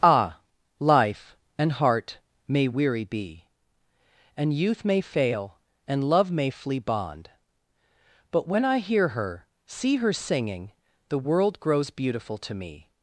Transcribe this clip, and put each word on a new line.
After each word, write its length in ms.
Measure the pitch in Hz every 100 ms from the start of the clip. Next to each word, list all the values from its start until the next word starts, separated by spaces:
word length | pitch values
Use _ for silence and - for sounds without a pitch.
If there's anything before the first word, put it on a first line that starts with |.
Ah! 360 | 175 139 92 - _ _ _ _
life 580 | 147 143 107 101 - _ _ -
and 140 | 156
heart 440 | 135 139 117 - - _ _ -
may 200 | 139 135
weary 360 | 123 143 117
be 420 | 104 110 95 80 _ _ _ _ _ _ _ _ _
And 160 | - 151
youth 320 | 147 196 226
may 160 | 208 190
fail, 600 | - 156 127 113 98 _ _ _ -
and 200 | 139 139
love 220 | 170 190
may 200 | 165 135
flee; 280 | - 139 135
bond 520 | 120 107 87 76 82 _ _ _ _ _ _ _ _ _ _
But 160 | 170 160
when 160 | 208
I 160 | 262 254
hear 300 | 190 220 175
her, 380 | 113 101 87 _ _ _
see 300 | - 254 277
her 160 | 233
singing, 580 | 180 - 151 110 90 95 _ _ _ _
The 100 | 143
world 400 | 135 170 202 190
grows 320 | 156 147 143
beautiful 460 | - 131 117 - 107
to 180 | -
me. 340 | 101 87 76 _ _